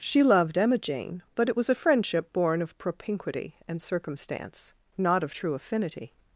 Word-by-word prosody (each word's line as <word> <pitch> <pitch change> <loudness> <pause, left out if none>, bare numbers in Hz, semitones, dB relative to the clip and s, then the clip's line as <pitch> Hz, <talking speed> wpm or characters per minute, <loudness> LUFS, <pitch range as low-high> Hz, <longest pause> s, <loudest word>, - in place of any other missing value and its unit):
She 285 -1 +5
loved 175 - +6
Emma 235 +6 +4
Jane, 150 +5 -6
but 235 0 +3
it 240 -1 0
was 240 - +1
a 260 - +6
friendship 220 - +2
born 170 -2 +2
of 165 - -8
propinquity 185 -1 -6
and 165 0 -6
circumstance, 160 -5 -7 0.2
not 185 -1 +3
of 155 -2 -5
true 160 -4 -3
affinity. 165 - -5
175 Hz, 170 wpm, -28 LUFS, 165-220 Hz, 0.2 s, loved